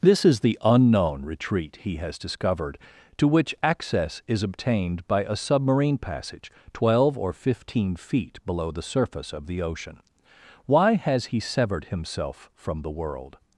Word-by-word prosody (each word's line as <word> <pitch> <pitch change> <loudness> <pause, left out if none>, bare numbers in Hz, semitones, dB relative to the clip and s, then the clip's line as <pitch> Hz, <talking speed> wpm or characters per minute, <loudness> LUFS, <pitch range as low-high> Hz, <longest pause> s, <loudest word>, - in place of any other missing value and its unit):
This 195 +2 +7
is 150 - +7
the 110 +1 +2
unknown 110 - +5
retreat 80 +1 -5
he - - -5
has - - -7
discovered, - - -3 0.4
to 145 - +5
which 160 +2 +4
access - - 0
is 110 -2 0
obtained 95 -4 -2
by 100 0 +2
a 105 - -3
submarine 140 +3 +2
passage - - -10 0.2
twelve 125 +5 +4
or 95 -6 -3
fifteen 110 -7 -2
feet - - -4
below 85 -2 -3
the 85 +2 -8
surface - - -3
of 75 - -10
the 90 +3 -6
ocean. 80 -2 -7 0.7
Why 210 +7 +6
has 135 - 0
he 115 -3 -2
severed 110 -2 -1
himself 85 -5 -7
from 80 - -7
the 80 - -8
world? 75 -4 -8
105 Hz, 155 wpm, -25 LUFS, 85-130 Hz, 0.7 s, This